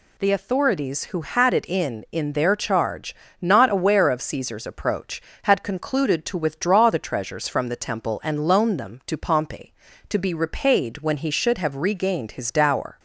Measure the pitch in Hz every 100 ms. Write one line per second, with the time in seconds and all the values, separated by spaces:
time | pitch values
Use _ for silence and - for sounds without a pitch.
0 | _ _ 196 196 _ 262 285 165 135 139
1 | - 175 147 247 247 160 - 190 151 110
2 | - 160 147 147 165 202 - 190 117 87
3 | - - - _ 175 208 254 196 185 208
4 | 165 127 - 139 127 110 - - 131 101
5 | - - - - - 196 - 190 - 269
6 | 269 165 - 175 156 - 175 196 233 165
7 | - 107 98 95 - 135 123 120 - 113
8 | 113 110 156 147 156 190 233 165 98 120
9 | - 151 - 156 156 - - _ - -
10 | - 196 190 165 160 - 277 233 120 123
11 | 151 147 156 - 240 233 165 139 180 202
12 | 190 175 110 - 120 156 147 127 - -